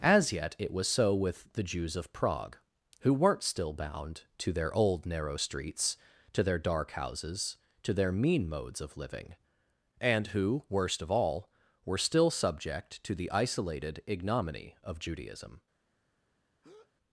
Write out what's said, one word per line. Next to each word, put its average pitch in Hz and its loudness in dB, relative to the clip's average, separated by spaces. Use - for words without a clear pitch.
As 185 6
yet 80 -4
it - -4
was 92 0
so 104 4
with 95 0
the - -2
Jews 85 -2
of 87 -6
Prague, 67 -2
who 135 6
weren't 180 4
still 82 -2
bound 76 -8
to - 0
their 80 0
old 98 4
narrow 76 -2
streets, - -4
to 110 2
their 90 2
dark 82 -2
houses, 76 -6
to 113 0
their 92 4
mean 117 2
modes 69 -6
of 76 -10
living, 69 -10
and 110 2
who, 107 2
worst 95 0
of 80 -6
all, 92 0
were 92 -2
still 160 4
subject 78 -4
to 107 -4
the 87 -4
isolated 85 -2
ignominy 95 -4
of 85 -8
Judaism. 57 -10